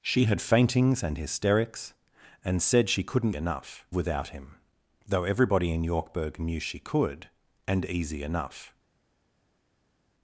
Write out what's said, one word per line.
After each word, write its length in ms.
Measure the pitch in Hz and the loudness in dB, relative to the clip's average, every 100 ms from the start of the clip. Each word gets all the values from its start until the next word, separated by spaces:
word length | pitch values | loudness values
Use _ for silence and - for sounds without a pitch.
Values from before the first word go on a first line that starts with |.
She 240 | - - | 0 2
had 160 | 113 95 | 4 2
faintings 640 | - 113 120 127 127 127 | 4 4 6 4 2 2
and 140 | 80 76 | -2 -4
hysterics, 760 | 78 - 101 104 113 - - _ _ _ - - | -6 -2 2 2 2 -8 -18 _ _ _ -20 -8
and 180 | 95 92 | -2 0
said 280 | - 123 104 | 4 4 4
she 140 | - | -2
couldn't 320 | - 127 113 73 | 0 0 0 -2
enough 500 | 85 71 - - _ | -4 -4 -8 -20 _
without 360 | 92 82 73 73 | -4 -2 -4 -6
him, 260 | 73 69 76 _ _ _ _ - | -12 -16 -20 _ _ _ _ -2
though 180 | 95 | 0
everybody 460 | 90 101 120 98 87 | 0 2 4 4 2
in 120 | 82 | 0
Yorkburg 560 | 82 82 - 87 78 71 | 0 -2 -4 -6 -6 -4
knew 200 | 82 82 | -4 -4
she 200 | - 80 | -6 -12
could, 500 | - 151 95 76 - _ _ _ - | -4 -2 -2 -4 -18 _ _ _ -2
and 180 | 95 | -2
easy 380 | - 90 76 76 | 0 -4 -4 -6
enough. 500 | 73 85 71 - - _ _ _ _ _ _ _ _ _ _ _ _ _ _ _ | -4 -4 -4 -12 -20 _ _ _ _ _ _ _ _ _ _ _ _ _ _ _